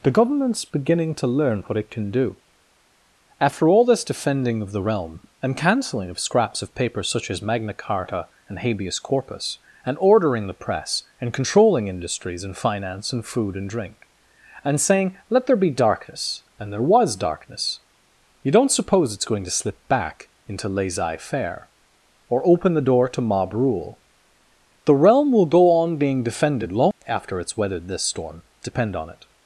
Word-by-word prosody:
The - - +4
Government's 240 0 +2
beginning 160 +2 0
to 140 - -2
learn 125 -6 0
what 110 - -3
it 105 0 -5
can 110 -3 -6
do. 125 +4 -1 1.0
After 140 +3 +3
all 220 +7 +7
this 240 -3 +4
Defending 125 -6 -2
of 100 - -12
the 105 -1 -4
Realm, 95 -5 -5 0.2
and 130 0 -2
cancelling 185 - 0
of 90 - -13
scraps - - 0
of - - -13
paper - - -3
such - - -2
as - - -5
Magna 110 -1 -3
Carta - - -5 0.2
and - - -10
Habeas 100 -7 -3
Corpus, 135 -1 -4 0.3
and 125 +3 -3
ordering 160 - +5
the 90 - -9
press, - - -4 0.2
and 120 -2 -6
controlling 175 - +4
industries 90 0 -7
and 95 -2 -11
finance 100 -2 -4
and 120 -3 -4
food 105 -4 -4
and 100 0 -7
drink, 110 -3 -10 0.6
and 145 0 +1
saying, 195 -1 +3
'Let 255 +2 +3
there 265 -1 +5
be 190 -5 +2
darkness' 140 - -1 0.2
(and 105 -1 -11
there 105 - -5
was - - +5
darkness) - - -4 0.6
you 135 - -1
don't 260 +5 +6
suppose 195 - +3
it's 100 - -3
going 105 -4 -3
to 90 - -9
slip - - -3
back - - -2 0.2
into 100 +2 -7
laissez 95 -2 -3
faire, - - -6 0.6
or 125 +2 0
open 175 +1 +5
the 155 - +2
door 130 -2 +4
to 125 - -5
mob 95 -5 0
rule? 130 +4 -2 0.9
The 150 - +7
realm 230 - +7
will 210 -6 +6
go 175 +2 +7
on 165 -1 +3
being 135 -3 0
defended 120 0 -1
long - - +3
after 95 - -4
it's 85 - -6
weathered 95 -5 -4
this 95 - -6
storm, 80 +1 -4 0.2
depend 115 -7 -3
on 80 0 -7
it. - - -23
125 Hz, 175 wpm, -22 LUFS, 100-170 Hz, 1.0 s, all